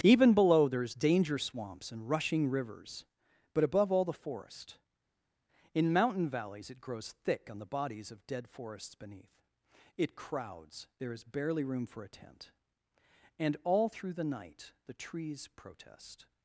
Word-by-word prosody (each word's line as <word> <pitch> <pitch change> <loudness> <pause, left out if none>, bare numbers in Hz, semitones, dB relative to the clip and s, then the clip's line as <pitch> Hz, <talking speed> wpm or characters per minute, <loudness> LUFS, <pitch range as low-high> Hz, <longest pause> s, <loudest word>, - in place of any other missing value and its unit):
Even 245 +5 +11
below 170 -8 +8
there 130 -2 -2
is 120 -1 -5
danger 150 +3 +4
swamps 105 -8 -7
and 115 +1 -11
rushing 155 0 +2
rivers, 130 -5 -5 0.5
but 155 - +3
above 195 +5 +4
all 185 0 +5
the 170 -2 -4
forest. - - -11 0.9
In 165 +1 +3
mountain 185 - +3
valleys 105 -4 -8
it 130 0 -15
grows 120 -4 -9
thick - - -3
on 100 - -12
the 105 - -11
bodies 115 -7 -6
of 105 -2 -19
dead 125 -3 -7
forests 110 -6 -12
beneath. 100 -2 -19 0.6
It - - -1
crowds. 80 -2 -9
There 125 -3 -6
is 115 - -13
barely 145 +5 -2
room 130 -3 -4
for - - -13
a - - -17
tent. - - -20 0.9
And 150 -1 0
all 200 +6 +3
through 190 -4 -8
the 170 -1 -5
night 120 - -8
the - - -14
trees 155 -4 -9
protest. - - -19
140 Hz, 160 wpm, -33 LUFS, 115-165 Hz, 0.9 s, Even